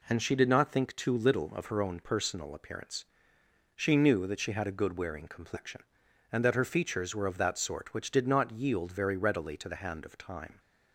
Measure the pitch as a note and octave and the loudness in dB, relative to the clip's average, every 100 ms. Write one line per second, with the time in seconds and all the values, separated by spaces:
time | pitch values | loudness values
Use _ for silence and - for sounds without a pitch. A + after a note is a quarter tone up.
0 | - A#2 - C3 B2+ B2+ D3 C#3 B2+ - | -2 -2 0 4 6 6 4 0 -2 -2
1 | - B2 A#2 A#2+ D2+ G2+ - G#2+ G2 F2 | 0 4 4 2 -2 -6 -4 -2 0 -4
2 | - A2 - F#2 D2 D2+ - F#2 - - | -2 -2 -2 -6 -10 -12 -12 -12 -10 -12
3 | - _ _ _ _ _ _ - - D3 | -12 _ _ _ _ _ _ -4 4 6
4 | D3 G#2+ F#2 G2+ - G#2 G2+ G2 G2 F2+ | 8 6 2 -4 -4 -2 -4 0 0 0
5 | E2+ D#2 E2 - - - - - _ _ | -4 -6 -12 -14 -10 -10 -10 -16 _ _
6 | _ _ _ A#2 A#2+ A#2+ B2 F3 E3+ - | _ _ _ 2 2 2 0 0 0 -4
7 | F2+ G#2+ G2 F#2 F#2 - - F2 - A2 | -4 -2 -2 0 0 0 -4 -6 -6 -8
8 | - C#3 B2+ C#3 A#2+ A2 C#3 G2+ F2 F#2 | 2 2 4 2 2 -2 -2 0 -2 -2
9 | G2 F#2+ G#2 F2+ D#2 D2+ F#2 E2 F#2 E2 | 0 2 2 0 -4 -8 -8 -8 -6 -8
10 | - - - F2 D#2 - _ _ _ | -10 -16 -10 -10 -10 -16 _ _ _